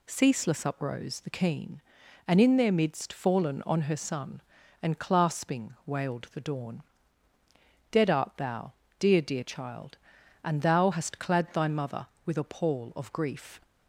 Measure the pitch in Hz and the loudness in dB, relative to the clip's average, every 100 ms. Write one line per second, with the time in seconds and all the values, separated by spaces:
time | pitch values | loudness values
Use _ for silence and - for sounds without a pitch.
0 | - - 269 262 - 151 147 - 143 127 | -12 4 4 4 -2 -2 -4 -4 -6 -6
1 | 135 - - - 180 139 - 147 _ _ | -8 -10 -12 -2 0 0 -8 -14 _ _
2 | - - - 175 247 262 233 175 156 - | -20 -14 2 6 8 6 4 2 0 -2
3 | - - 185 190 160 135 - 160 147 139 | -14 -2 2 2 0 -4 -2 -2 0 -4
4 | - 156 135 135 _ _ _ _ 165 156 | -4 -8 -8 -14 _ _ _ _ -4 -4
5 | - 180 175 - - 135 110 127 - 139 | 2 4 4 0 -8 -10 -10 -14 -6 -4
6 | 139 120 - - 127 135 117 123 - _ | -4 -6 -10 -10 -8 -8 -8 -14 -18 _
7 | _ _ _ _ _ _ _ _ _ 220 | _ _ _ _ _ _ _ _ _ 2
8 | 208 143 - - 135 113 - _ _ _ | 4 2 -2 -6 -6 -6 -12 _ _ _
9 | 196 185 147 131 123 - 127 117 - - | 4 4 2 -6 -6 -10 -10 -12 -14 -18
10 | _ _ _ _ - 147 165 170 190 165 | _ _ _ _ -4 2 4 6 4 0
11 | - - - 175 170 170 156 151 143 - | -6 -8 0 0 2 -2 0 -2 -4 -8
12 | - _ - 156 143 - 170 131 117 - | -12 _ -6 -4 -6 -2 -2 -2 -6 -12
13 | 127 - 151 - - - _ _ | -10 -4 -4 -6 -16 -20 _ _